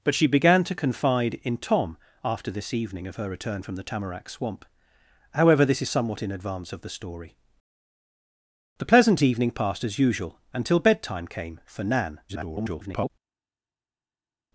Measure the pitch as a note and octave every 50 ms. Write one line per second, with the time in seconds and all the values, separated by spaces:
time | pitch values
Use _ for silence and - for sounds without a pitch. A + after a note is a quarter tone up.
0 | _ D3 C#3 - D#3 C3+ C#3 C#3+ D3 E3+ F3+ F#3 F3+ - F3+ - - C3 A#2 -
1 | - C3+ B2+ B2 A#2+ A#2 - - _ C3 A#2 A#2 - - A3+ F3+ A2 E2 E2+ _
2 | _ _ _ _ - B2 A2+ - - G#2+ F#2 G2+ - - - A#2 A#2 G2+ - F2
3 | F2 F#2+ F#2 - G#2 G2 F#2 - - A2+ G#2 G2 F#2 - F#2+ F#2 F#2+ - A#2+ G#2+
4 | G2+ F#2+ F2 F2+ - - - - B2+ A2+ G2 - - _ _ _ _ _ _ _
5 | _ _ _ _ _ _ - D3 D#3+ E3 D#3+ C#3 C#3+ C3 C#3 - C3 - - C#3
6 | A#2 A2+ G#2 - A2 G2 G2 F#2 F#2+ G2+ F#2+ F#2 F2+ - - F2 - F#2+ - -
7 | - F2+ E2+ E2+ E2 D#2 _ _ _ _ _ _ _ _ _ _ _ _ _ _
8 | _ _ _ _ _ _ _ _ _ _ _ _ _ _ _ _ - - A3 B3
9 | A3+ A#3 F#3+ - D3+ B2+ A#2+ A2+ B2 A#2+ - - A#2 G2 F#2+ - - A2+ G2+ -
10 | C3+ B2+ G#2 - F#2+ E2 - _ _ _ - B2+ A#2+ - E3+ F3 - A3 G#3+ -
11 | - - G2+ F2 E2+ - - G#2 E2+ E2 E2 - _ _ - - G2+ G2+ B2+ B2+
12 | G2+ D#2+ D2+ - _ _ G2 D#2+ - E2+ D#2+ G2 A2 G#2+ E2+ D#2 F2+ G2 F2 -
13 | - - _ _ _ _ _ _ _ _ _ _ _ _ _ _ _ _ _ _
14 | _ _ _ _ _ _ _ _ _ _